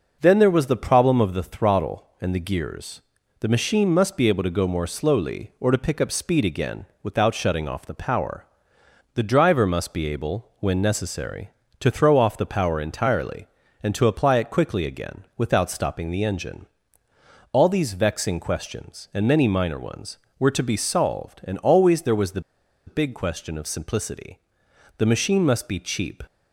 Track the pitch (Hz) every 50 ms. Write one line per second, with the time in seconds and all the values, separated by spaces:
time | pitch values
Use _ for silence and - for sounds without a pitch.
0 | _ _ _ _ - 170 190 214 214 196 170 165 139 127 131 104 - - 131 123
1 | 123 131 127 123 110 95 90 92 85 - - - 113 104 98 95 78 57 50 -
2 | _ _ _ _ - 92 90 92 82 92 98 87 76 58 - - - - - -
3 | _ _ _ _ _ _ _ _ - 110 117 117 - - 220 214 208 190 160 175
4 | 196 190 - - 127 110 101 92 90 92 85 101 95 90 90 87 85 - - -
5 | - 156 147 113 80 67 53 50 - - _ _ - 127 - - - - 151 -
6 | 139 - - - - - 175 151 117 92 71 85 78 62 55 53 - _ _ _
7 | - - - 110 107 113 - - - 95 82 80 78 69 65 71 - - - -
8 | - - 127 104 71 - - - _ _ _ _ _ _ _ _ _ _ _ _
9 | _ _ _ 120 113 101 123 139 160 180 175 131 107 92 87 87 - - - 87
10 | 78 76 73 69 76 76 87 113 - _ _ _ - 98 90 92 95 107 101 -
11 | 92 87 - - 67 50 50 50 - - _ _ _ _ _ _ - 131 - -
12 | 151 151 151 135 117 104 - - 101 - - 107 92 87 80 78 76 78 - -
13 | 117 127 117 82 65 55 50 - - _ _ _ _ _ _ _ - 107 98 -
14 | 123 113 101 - - 139 131 120 113 - - - 165 - - 98 80 69 65 -
15 | 50 50 50 - - _ _ - 117 - - 101 90 - - - - 73 - -
16 | 85 82 87 95 104 107 98 85 71 65 50 50 - _ _ _ _ _ _ _
17 | _ _ _ _ _ _ - - _ _ - 123 156 185 190 190 160 113 95 90
18 | 107 107 - - - 107 87 82 - - 90 85 - - - - - - _ -
19 | - _ - 104 104 117 143 160 139 110 95 92 90 85 73 65 64 50 50 -
20 | - - - _ _ _ _ _ 131 143 139 - 135 120 110 - - - - 180
21 | 147 82 55 50 50 - - - - - 92 - - 123 160 185 190 180 170 156
22 | - 123 113 104 101 90 90 95 85 _ _ _ _ _ _ _ _ - _ 156
23 | 156 135 117 - - 87 85 - - - 80 78 76 - - 87 78 - - 107
24 | - - - - - - - _ _ _ _ _ _ _ _ _ _ _ _ -
25 | 110 110 117 110 - - 196 196 180 147 120 - - - 101 85 - - - -
26 | 92 - - _ - _ _ _ _ _